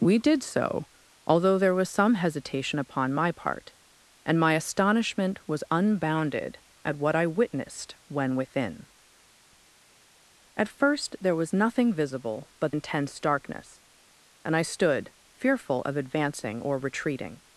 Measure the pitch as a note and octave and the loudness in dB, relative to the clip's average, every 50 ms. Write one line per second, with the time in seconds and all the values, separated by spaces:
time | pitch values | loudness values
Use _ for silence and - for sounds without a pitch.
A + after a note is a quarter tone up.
0 | - F3 G3+ A#3 - D4 D#4+ C#4 - - - - - - - - - - - _ | 6 6 4 6 6 4 4 4 0 -2 -2 -2 0 0 -2 -4 -6 -8 -16 _
1 | _ _ _ _ _ - D#3 E3+ F3 F#3+ F#3+ F#3+ G3 F#3 F#3 F#3 F#3+ - - - | _ _ _ _ _ 2 2 4 6 4 4 4 4 4 4 2 0 0 2 2
2 | G3+ A3 B3 F#3 F3 E3+ D3+ D3 - - - C3+ C3+ - - D3 C3+ - - C#3 | 4 4 4 4 2 0 -2 -2 -8 -6 -6 -6 -4 -2 -4 -4 -4 -4 -2 -2
3 | C3 C3 C3+ D3 E3 F3 - - - C#2 B1 - - - - _ _ _ _ _ | -2 0 0 0 0 0 -2 -2 -4 -4 -4 -4 -12 -18 -20 _ _ _ _ _
4 | _ _ _ _ _ - E3 E3 E3 D#3+ D#3 D#3+ - - - - G3 G3+ G#3+ A#3 | _ _ _ _ _ 0 2 4 4 4 2 2 0 -2 0 2 4 4 4 2
5 | A3 - - - F#3+ F#3 G3 - - - D3+ D3 - _ D#3+ E3 F#3+ G#3+ G#3+ F3+ | 0 -2 -2 -2 -2 -2 -2 -6 -6 -6 -4 -4 -2 _ 0 2 2 2 2 2
6 | E3 D#3 D#3 D#3+ D#3 D3 C3 A2 - - - - _ _ _ _ _ D#3+ D3 C#3+ | 0 0 0 0 0 0 -2 -4 -6 -6 -10 -14 _ _ _ _ _ -6 -4 0
7 | C#3+ D3+ D#3 D#3+ E3+ E3 D#3 F#3+ A#3+ - - C3+ B2 - - - - - - _ | 0 0 2 2 0 0 2 0 0 0 0 -6 -6 -8 -12 -14 -16 -16 -18 _
8 | _ _ C#3+ C#3+ C3+ C3 C3 C3 C3 - - C#3 B2 G2 D#2 - - - _ _ | _ _ -4 -2 0 0 0 -2 -4 -2 -2 -4 -4 -4 -6 -10 -18 -20 _ _
9 | _ _ _ _ _ _ _ _ _ _ _ _ _ _ _ _ _ _ _ _ | _ _ _ _ _ _ _ _ _ _ _ _ _ _ _ _ _ _ _ _
10 | _ _ _ _ _ _ _ _ _ _ _ - G#3+ - - - C#4+ C#4+ D4 C#4+ | _ _ _ _ _ _ _ _ _ _ _ -4 -4 -4 0 2 2 2 2 0
11 | - - - - F#3+ F#3 E3+ D#3+ E3 D#3+ - F#3+ G#3+ A3+ - - B3 A#3+ G3 D#3 | -4 -10 -10 -2 0 0 0 0 0 0 0 0 0 2 2 2 2 2 2 0
12 | D3+ C3+ C3 B2+ B2+ A#2 A2 A2+ - - _ _ D#3+ D3+ - D3+ - - - D3+ | -2 -2 -4 -6 -6 -6 -6 -6 -10 -16 _ _ -4 -2 -2 -4 -4 -2 -2 -2
13 | C#3+ C#3 - - - D#3 D3 C#3 - - - - - - - - _ _ _ _ | -2 -4 -6 -4 0 0 0 0 -2 -8 -12 -12 -14 -18 -20 -20 _ _ _ _
14 | _ _ _ _ _ _ _ _ _ - D#3+ D#3+ E3 - - - G3 D#3+ C#3 A2+ | _ _ _ _ _ _ _ _ _ 0 0 0 0 -2 0 0 2 2 2 0
15 | - - _ _ _ _ _ - - B3+ C4+ B3 - - C#3 B2+ - - C#3 D3 | -2 -8 _ _ _ _ _ -2 0 0 0 0 -2 -2 -2 -2 -2 -4 -4 -4
16 | C#3 B2+ - D#3 D3+ C#3+ C#3+ - - A2+ G#2+ A#2 - C#3+ C#3 C3 C3+ C3+ - - | -6 -4 -2 -2 -2 -2 -2 -4 -6 -6 -6 -4 -2 -2 -2 -2 -2 -6 -6 -4
17 | - D#3+ C#3 B2 G2+ E2+ - - _ _ _ | -4 -4 -4 -4 -8 -12 -12 -16 _ _ _